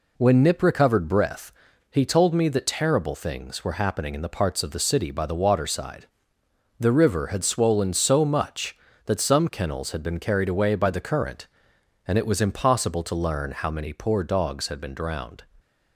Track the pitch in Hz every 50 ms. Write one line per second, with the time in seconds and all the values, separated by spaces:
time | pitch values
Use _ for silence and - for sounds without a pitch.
0 | _ _ _ _ 120 127 127 127 135 165 175 - 185 175 - - 143 127 117 104
1 | 85 78 92 104 92 - - - - - _ _ _ _ _ _ _ _ - 143
2 | 131 - - 165 180 175 160 170 165 156 131 131 - - - - 151 160 156 113
3 | 78 78 71 - - 85 67 64 64 64 - - - 85 82 - 104 98 - -
4 | 78 73 73 73 78 85 - - 104 92 - - - 73 - - - - - 135
5 | 98 71 71 73 78 76 82 85 95 101 104 - 73 - - - - 65 - -
6 | - _ _ _ _ _ _ _ _ _ _ _ _ _ _ _ 117 117 120 147
7 | 165 143 92 80 71 - - 95 - - - - 117 113 110 104 98 92 90 -
8 | - - 135 151 156 147 147 143 - - _ - - - - _ _ _ _ _
9 | _ - 107 - - - 135 147 170 - - - 95 78 69 65 67 - - 82
10 | 73 85 85 82 - - 104 98 95 92 90 92 104 104 107 92 101 98 87 90
11 | - - 151 147 - 67 62 - - _ _ _ _ _ _ _ _ _ _ _
12 | _ - 92 110 - 113 101 - 110 98 - - - 131 127 120 - 98 80 85
13 | 85 - 90 85 82 82 78 71 71 69 - - - 82 78 78 76 76 76 -
14 | - 113 110 101 87 - 98 95 85 69 71 69 - - 82 69 71 69 67 -
15 | 80 82 80 71 62 58 - - - _ _ - _ _ _ _ _ _ _